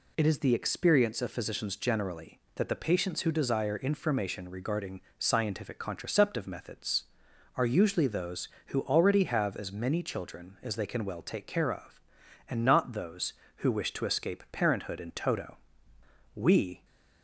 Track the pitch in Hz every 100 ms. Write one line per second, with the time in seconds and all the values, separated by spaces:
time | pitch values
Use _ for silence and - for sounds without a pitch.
0 | _ - 156 147 135 117 - - 175 151
1 | 113 - 120 - 110 107 104 - - 110
2 | 98 82 80 - _ - 120 - - 180
3 | 190 151 165 156 123 110 107 104 131 151
4 | 160 135 98 - 90 92 95 104 98 95
5 | _ _ - 117 107 95 98 - - 95
6 | - - 202 123 98 87 - - - -
7 | - _ _ _ _ - 120 139 208 180
8 | 135 104 87 90 - - - 139 - 147
9 | 190 196 175 117 104 - 98 101 123 165
10 | 175 107 87 87 90 101 113 107 104 117
11 | 98 87 - 107 - 170 147 101 - -
12 | _ _ - - - 120 120 151 - 110
13 | 85 87 - - - _ 139 104 92 -
14 | 104 - 101 90 - - 170 113 - 85
15 | 85 - - 107 85 - _ - - -
16 | - _ _ - 117 190 92 90 _ _
17 | _ _